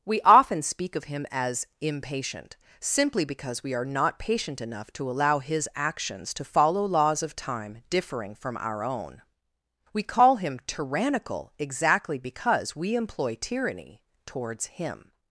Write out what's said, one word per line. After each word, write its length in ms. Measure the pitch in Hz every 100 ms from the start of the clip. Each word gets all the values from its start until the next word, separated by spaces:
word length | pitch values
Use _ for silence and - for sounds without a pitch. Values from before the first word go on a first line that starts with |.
We 160 | - 220
often 420 | - 226 262 170
speak 320 | - - 180
of 80 | 156
him 220 | - 143 143
as 380 | 131 127 123 - _
"impatient" 760 | 156 147 131 139 131 87 - - _ _
simply 440 | - - 285 220
because 380 | 143 139 135 120
we 140 | 135
are 100 | 123
not 320 | 135 135 156 -
patient 420 | - 226 - 139
enough 320 | 117 107 107
to 160 | - 135
allow 300 | 127 147 147
his 300 | 131 156 143
actions 580 | 131 151 - - 95 -
to 100 | -
follow 420 | 147 165 151 190
laws 360 | 202 170 151 151
of 140 | 156
time 480 | - - 120 104 113 _
differing 420 | 180 - 123 101
from 240 | 107 131 113
our 260 | 110 107
own; 380 | 113 127 80 67 _ _ _ _ _ _ _
we 80 | 214
call 360 | - - 254 254
him 220 | 180 127
"tyrannical" 880 | - - 135 143 262 269 - 85 71 _
exactly 580 | 143 131 156 190 - 139
because 580 | 127 - 240 165 95
we 200 | 147 185
employ 400 | 233 226 - 131
tyranny 680 | 117 - 247 247 90 67 107 _ _
towards 400 | - 139 117 113
him. 460 | - - 160 65 - _ _